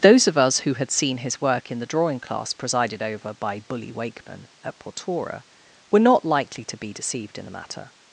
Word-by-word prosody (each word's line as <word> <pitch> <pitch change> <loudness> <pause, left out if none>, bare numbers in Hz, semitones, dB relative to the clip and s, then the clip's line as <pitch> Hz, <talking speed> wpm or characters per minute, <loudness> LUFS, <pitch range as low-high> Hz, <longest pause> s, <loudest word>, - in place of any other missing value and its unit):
Those 225 +6 +10
of 150 - +2
us 130 -1 +6
who 145 - -1
had 135 0 -4
seen 135 -5 +1
his 125 -1 -4
work 130 -3 0
in 125 - -6
the 120 - -6
drawing 160 -2 0
class - - -5
presided 120 -4 -1
over 105 -1 -6
by 100 0 -6
'Bully' 120 -4 -8
Wakeman 115 -1 -11 0.2
at - - -10
Portora - - -7 0.5
were 205 - +8
not 245 -2 +6
likely 140 -4 -1
to - - -8
be 110 -2 -10
deceived 105 0 -6
in - - -12
the - - -15
matter.... - - -12
130 Hz, 205 wpm, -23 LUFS, 115-145 Hz, 0.5 s, Those